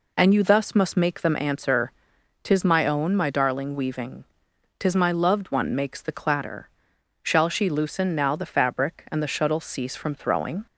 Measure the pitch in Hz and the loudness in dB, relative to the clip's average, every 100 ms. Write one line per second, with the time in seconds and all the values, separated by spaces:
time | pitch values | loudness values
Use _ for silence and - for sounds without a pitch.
0 | _ - 185 208 196 208 - 208 185 - | _ 2 4 6 6 4 4 0 2 2
1 | 175 - 170 151 147 139 - 123 120 _ | 0 0 -2 0 -2 -4 0 0 -2 _
2 | _ _ _ _ - 190 180 165 135 147 | _ _ _ _ 0 2 4 2 2 0
3 | 165 196 151 139 135 131 139 143 131 127 | 0 0 0 2 0 0 -4 -4 -4 -6
4 | 123 131 - _ _ _ _ _ 190 185 | -10 -12 -18 _ _ _ _ _ 0 2
5 | 175 170 175 208 190 131 76 131 139 - | 0 2 2 0 -2 -2 -2 -2 -4 -6
6 | - - - 147 - 104 - _ _ _ | -10 -6 -2 -2 -4 -12 -16 _ _ _
7 | _ _ - 165 165 - 190 147 156 - | _ _ 0 2 2 0 0 0 -2 -2
8 | 190 156 139 151 170 - 127 - 139 - | -2 0 0 -2 -2 0 0 0 -4 -6
9 | - 156 147 - 151 156 - - 127 - | -8 -4 -4 -2 -2 -2 -4 -8 -8 -6
10 | 151 143 - 85 78 180 - | -6 -4 0 0 -2 -6 -10